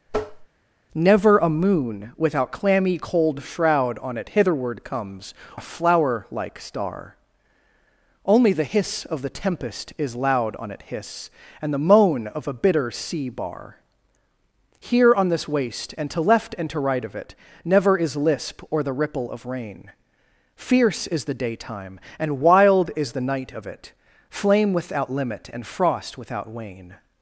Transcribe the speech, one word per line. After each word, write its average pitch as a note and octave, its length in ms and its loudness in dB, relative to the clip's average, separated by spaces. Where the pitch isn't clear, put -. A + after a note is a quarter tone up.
Never G3 460 6
a E3 100 4
moon C#3+ 680 0
without D3 340 0
clammy F#3+ 460 2
cold D#3 460 0
shroud C#3+ 560 0
on B2+ 180 -8
it G#2+ 180 -10
Hitherward C#3 480 2
comes, G2 500 -10
a - 60 -14
flower D#3+ 720 0
like G#2 300 -8
star! - 560 -8
Only A3 280 6
the D3+ 120 0
hiss - 440 -2
of C#3 160 -6
the C3+ 80 -4
tempest - 680 -6
is B2+ 200 -4
loud B2 400 0
on G#2+ 140 -10
it - 180 -12
Hiss, - 420 -12
and D3+ 100 -4
the C#3 60 -2
moan D#3+ 500 4
of C#3+ 200 -8
a C3+ 60 -6
bitter C#3+ 380 0
sea C#3 380 -8
bar. G2+ 480 -10
Here A#3+ 360 4
on F#3+ 160 2
this E3 180 -2
waste, C#3 480 -4
and D3 140 -6
to F3+ 100 -4
left G#3 380 2
and E3+ 120 -6
to D#3 100 -6
right C3+ 240 -2
of G#2 120 -12
it, - 180 -12
Never F#3+ 340 4
is D3+ 180 -2
lisp D3 540 -2
or D3+ 140 0
the C3+ 80 -2
ripple C3+ 400 -4
of A#2+ 140 -12
rain: B2 460 -10
Fierce B3 520 2
is D#3+ 180 -4
the C#3+ 100 -4
daytime G#2+ 640 -8
and D3 240 -2
wild F#3+ 520 8
is C#3+ 200 -4
the C3 80 -4
night C3 320 -4
of G#2+ 120 -10
it, - 280 -14
Flame G3+ 460 2
without D#3+ 360 -4
limit B2+ 440 -6
and A#2+ 120 -10
frost D3+ 520 -2
without A2+ 320 -8
wane! F#2+ 460 -14